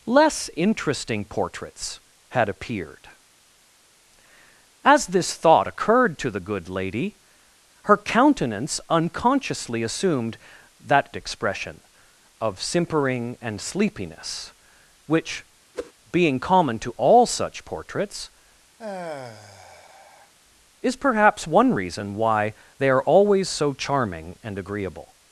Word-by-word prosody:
Less 290 +6 +4
interesting 150 - -1
portraits - - -7 0.3
had - - +1
appeared. - - -10 1.7
As 275 -1 +7
this 180 -2 0
thought 160 -2 +6
occurred 225 - +2
to 135 - -4
the 105 - -6
good 95 -1 -7
lady, 95 - -5 0.6
her 210 0 +6
countenance 200 - +2
unconsciously 165 - 0
assumed 115 - -2 0.4
that - - +2
expression - - -6 0.6
of 105 -4 -4
simpering 135 - -1
and 110 -4 -7
sleepiness 105 - -5 0.5
which, - - -2 0.7
being 160 -7 +3
common 180 -12 +3
to 120 - -8
all 240 - +7
such - - -4
portraits, - - -8 2.5
is 250 +1 -1
perhaps 215 - +3
one 215 +9 +5
reason 100 - -5
why 110 0 +1 0.2
they 135 0 +2
are 130 0 +4
always 195 -1 +5
so 145 -2 0
charming 100 - -4
and 100 -3 -9
agreeable. 100 -1 -9
140 Hz, 100 wpm, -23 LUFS, -, 2.5 s, As